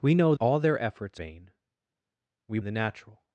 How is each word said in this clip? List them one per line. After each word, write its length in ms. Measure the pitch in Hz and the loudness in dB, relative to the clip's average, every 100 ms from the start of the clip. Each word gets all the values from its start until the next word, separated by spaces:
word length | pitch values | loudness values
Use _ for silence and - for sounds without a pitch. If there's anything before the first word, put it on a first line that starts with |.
We 140 | 139 | 4
know 180 | 175 165 147 | 4 4 4
all 200 | 117 147 | 2 2
their 220 | 156 151 | 0 0
efforts 400 | 110 - 101 | -4 -6 -14
vain. 360 | - 80 82 92 _ _ _ _ _ _ _ _ _ _ | -12 -14 -14 -20 _ _ _ _ _ _ _ _ _ _
We 120 | 110 | -6
the 80 | 104 | -4
natural. 520 | 110 110 - - _ _ | -4 -4 -6 -20 _ _